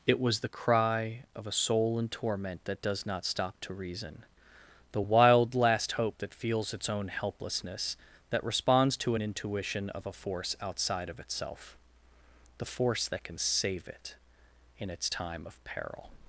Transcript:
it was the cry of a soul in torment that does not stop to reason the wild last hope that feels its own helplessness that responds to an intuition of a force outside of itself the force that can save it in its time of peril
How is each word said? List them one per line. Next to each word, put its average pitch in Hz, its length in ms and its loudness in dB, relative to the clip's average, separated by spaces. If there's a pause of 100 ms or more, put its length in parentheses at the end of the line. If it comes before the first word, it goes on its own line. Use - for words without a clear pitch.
it 127 120 4
was 120 200 2
the 117 100 -4
cry 113 720 2 (140)
of 107 120 -8
a 104 40 -6
soul 113 480 2
in 117 100 -2
torment 98 560 -4
that 98 160 -6
does 101 240 -2
not 95 200 -4
stop - 360 -4
to - 120 -10
reason 87 520 -10 (680)
the 107 100 0
wild 120 540 8
last 117 380 4
hope 113 280 -2
that 101 140 -6
feels 113 400 -2
its - 160 -6
own 104 180 -2
helplessness - 880 -6 (340)
that 113 140 0
responds 131 540 4
to 117 180 0
an 107 80 0
intuition 101 720 -4
of - 140 -10
a 98 60 -4
force 92 500 -4
outside 90 480 -4
of 85 100 -12
itself - 580 -8 (800)
the - 80 -6
force 123 420 0
that - 160 -6
can 85 140 -12
save - 500 -2
it - 280 -14 (640)
in 101 100 -6
its - 200 -6
time 85 380 -6
of - 200 -16
peril - 440 -10 (200)